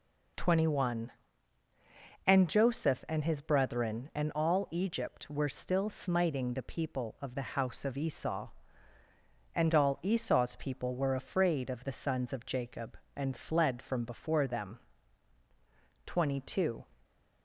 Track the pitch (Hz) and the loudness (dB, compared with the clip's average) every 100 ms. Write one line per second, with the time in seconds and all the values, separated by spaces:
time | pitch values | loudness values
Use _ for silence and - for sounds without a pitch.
0 | _ _ _ - - 165 160 143 127 117 | _ _ _ 0 4 4 4 2 0 0
1 | 117 - _ _ _ _ _ _ _ - | -6 -10 _ _ _ _ _ _ _ -20
2 | - - - 190 175 208 233 233 147 127 | -20 -4 4 6 6 4 4 4 2 2
3 | - 156 151 151 - 147 131 120 117 110 | -2 -2 0 -4 2 2 2 0 0 -2
4 | 127 151 151 151 156 185 202 170 185 - | -6 -4 -2 0 2 0 0 -2 -2 -2
5 | 120 - - 147 147 - - 185 208 - | -6 -8 -8 -2 -2 -2 -2 0 0 -4
6 | - 175 175 135 123 123 - - 160 139 | -2 2 2 2 -2 -2 -4 -4 -2 -2
7 | 113 - 135 123 123 - 127 - 139 131 | -4 -6 -6 -6 -4 -2 -2 -2 -4 -2
8 | 160 - 127 98 120 - - - - - | -4 -2 -4 -4 -6 -14 -20 -20 -20 -20
9 | - _ _ - _ 165 165 156 143 139 | -20 _ _ -20 _ 0 4 4 4 0
10 | 190 226 - 143 123 - 135 127 127 127 | 0 0 4 2 2 -2 -6 -4 -4 0
11 | 135 131 - 185 185 147 127 123 - - | 0 0 -2 2 2 2 -2 -4 -6 -4
12 | - 127 123 131 - 131 120 - 117 - | -2 0 -2 -4 -4 -4 -4 -8 -10 -12
13 | _ - 135 127 - 160 156 123 - 127 | _ -4 -4 -4 -2 2 2 0 -4 -4
14 | 117 - - 156 135 120 98 113 - _ | -4 -6 -2 0 0 -2 -6 -12 -18 _
15 | _ _ _ _ _ _ _ _ _ _ | _ _ _ _ _ _ _ _ _ _
16 | - 175 147 139 - - 160 117 - - | -4 0 0 -2 -2 0 0 -2 -12 -20
17 | _ _ _ _ | _ _ _ _